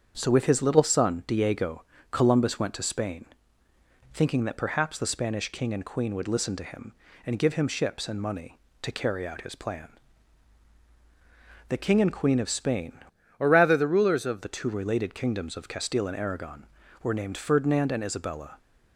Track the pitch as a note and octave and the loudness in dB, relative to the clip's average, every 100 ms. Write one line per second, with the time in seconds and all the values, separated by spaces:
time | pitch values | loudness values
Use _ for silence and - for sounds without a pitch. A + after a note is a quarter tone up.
0 | _ - C3 B2+ C#3+ C#3+ C3+ D3+ - - | _ -4 4 4 6 2 6 6 6 2
1 | A2 F2 - A2 G#2+ G#2 F2+ D#2+ _ - | 2 0 -2 0 2 0 -2 -4 _ -20
2 | _ - B2 B2 A#2 - G2+ - - - | _ 4 6 6 4 -2 -6 -4 -6 -4
3 | G#2+ E2+ - - _ _ _ _ _ _ | -6 -8 -16 -20 _ _ _ _ _ _
4 | - - D#3 C3 A2 - A2+ - D#3 - | -20 -2 0 2 -2 -4 -4 -2 -4 -4
5 | - - A#2 G#2+ - - A#2+ G#2 - - | -6 -4 -4 -4 -6 -6 -4 -4 -6 -4
6 | A#2 G2 F#2 A#2 - F#2 E2+ - G#2+ _ | -4 -2 -2 -2 -2 -6 -8 -14 -18 _
7 | _ - - A#2 D3+ D#3 C#3+ - C3 - | _ -14 -6 0 0 2 -2 0 -4 -4
8 | - G#2 G#2+ F#2+ E2 - _ _ - - | -8 -6 -6 -6 -10 -20 _ _ -10 -4
9 | A#2+ F#2 F2+ D#2+ - - - E2+ D#2+ _ | -4 -4 -8 -10 -14 -10 -10 -10 -14 _
10 | _ _ _ _ _ _ _ _ _ _ | _ _ _ _ _ _ _ _ _ _
11 | _ _ _ _ - - - B2+ - G#3 | _ _ _ _ -20 -20 -6 -4 2 4
12 | G3 - C#3+ C3 G#2+ - C#3 A2+ E2+ - | 4 2 2 2 0 -4 -2 -2 -6 -14
13 | - _ _ _ C#3+ E3 E3+ D#3 D3 F#3 | -20 _ _ _ 6 6 8 6 4 4
14 | G#3 D3+ B2+ G#2+ - - B2+ G#2 G2 A2+ | 4 2 -2 -6 -8 -4 -2 -2 0 0
15 | G2 - B2+ G#2 E2 F2+ - - - B2 | -2 -2 -2 -2 -4 -10 -10 -8 -2 0
16 | G2 G2 G2+ F2+ E2 D2 - _ - - | 0 -2 -4 -4 -8 -14 -20 _ -20 -8
17 | - G#2+ G2+ G2 - D3 C#3+ C#3+ C#3+ B2 | -4 -4 -4 -8 2 2 4 2 0 -2
18 | G#2 F#2+ F2+ D#2 C#2+ - _ _ _ | -4 -6 -6 -8 -12 -20 _ _ _